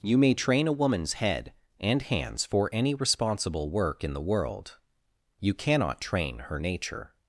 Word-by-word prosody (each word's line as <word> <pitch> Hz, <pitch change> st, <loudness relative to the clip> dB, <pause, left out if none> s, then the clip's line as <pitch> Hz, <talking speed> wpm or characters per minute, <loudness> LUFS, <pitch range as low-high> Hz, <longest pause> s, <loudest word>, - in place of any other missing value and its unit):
You 115 Hz, +4 st, +3 dB
may 135 Hz, -1 st, +7 dB
train 135 Hz, +5 st, +3 dB
a -, -, +2 dB
woman's 135 Hz, -, +1 dB
head -, -, -2 dB, 0.3 s
and 120 Hz, +8 st, +2 dB
hands 130 Hz, -, -2 dB
for 100 Hz, 0 st, +1 dB
any 130 Hz, +6 st, +2 dB
responsible 105 Hz, -, 0 dB
work 95 Hz, -5 st, -1 dB
in 70 Hz, -, -3 dB
the 70 Hz, -, -6 dB
world; 100 Hz, +4 st, -3 dB, 0.6 s
you 100 Hz, +1 st, +1 dB
cannot 150 Hz, +5 st, +1 dB
train 75 Hz, -11 st, -2 dB
her 75 Hz, +4 st, -7 dB
nature. 90 Hz, +4 st, -5 dB
105 Hz, 165 wpm, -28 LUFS, 85-130 Hz, 0.6 s, may